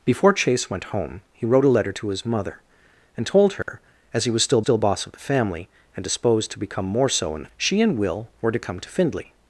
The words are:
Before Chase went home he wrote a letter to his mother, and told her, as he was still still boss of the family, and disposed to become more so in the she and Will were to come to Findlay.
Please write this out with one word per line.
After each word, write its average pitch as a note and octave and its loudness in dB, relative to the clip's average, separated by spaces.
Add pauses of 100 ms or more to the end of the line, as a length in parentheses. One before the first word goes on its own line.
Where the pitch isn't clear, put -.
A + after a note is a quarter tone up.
Before - 4
Chase - 0
went F#2+ -8
home E2+ -6 (100)
he - -8
wrote C3 4
a D3 6
letter G2+ 2
to G#2 -8
his F#2+ -6
mother, G#2+ -4 (560)
and A#2 -4
told G3 4
her, - -10 (320)
as A#2 0
he A#2+ 0
was A2 2
still A#2 4
still A2 2
boss G#2 0
of - -18
the - -20
family, G2+ -2 (280)
and F#2+ -10
disposed - 0
to - -12
become G2+ -6
more A#2 0
so D#2 -2
in D2+ -8
the - -16
she G3+ 0
and G#3+ 2
Will G2+ -2 (120)
were A2+ 2
to A2+ -4
come F2+ -8
to - -14
Findlay. A2+ -2 (160)